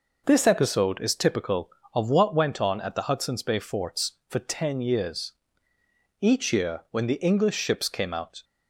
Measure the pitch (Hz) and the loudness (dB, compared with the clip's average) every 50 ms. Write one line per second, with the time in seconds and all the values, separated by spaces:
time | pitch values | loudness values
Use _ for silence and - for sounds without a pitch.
0 | _ _ _ _ _ - 294 262 - 226 202 - 135 - - 110 98 95 95 - | _ _ _ _ _ 4 4 6 6 4 4 4 2 0 2 0 0 0 0 -4
1 | 110 110 - - - 165 - 110 - - 98 90 85 _ _ _ _ - - 123 | -4 -4 -2 2 2 2 2 0 -2 -2 -2 -2 -2 _ _ _ _ -4 -2 -2
2 | 110 113 135 170 208 202 160 151 156 147 120 - 104 98 95 104 - - - - | 0 4 4 4 4 4 4 0 0 0 0 -2 -2 -2 -2 -2 -6 -4 -4 -4
3 | - - 135 - - - 127 107 - - 113 104 - - - 104 90 85 _ - | -2 -2 -4 -2 -2 -6 -6 -4 -2 -2 -2 -2 -2 -4 -6 -6 -6 -6 _ -6
4 | - - _ _ _ _ - 127 - - - - 165 147 139 131 123 123 123 110 | -6 -6 _ _ _ _ -6 -6 -4 -4 -6 -4 -4 -4 -2 -2 0 0 0 0
5 | 92 85 80 - - - _ _ _ _ _ _ _ _ _ _ _ _ _ _ | 0 -4 -6 -8 -10 -10 _ _ _ _ _ _ _ _ _ _ _ _ _ _
6 | _ _ _ _ 202 214 262 254 - - - 101 87 85 82 80 _ _ - 113 | _ _ _ _ 2 2 2 2 0 -2 0 0 0 -2 -4 -8 _ _ -4 -2
7 | 117 117 139 - 175 175 196 202 214 208 196 - - - 110 - - - - - | 0 0 -2 0 2 2 2 2 2 0 0 -2 -2 -2 -2 -2 -2 -6 -4 -4
8 | 98 90 85 82 85 - _ - - _ _ _ _ | -4 -4 -4 -6 -8 -8 _ -20 -20 _ _ _ _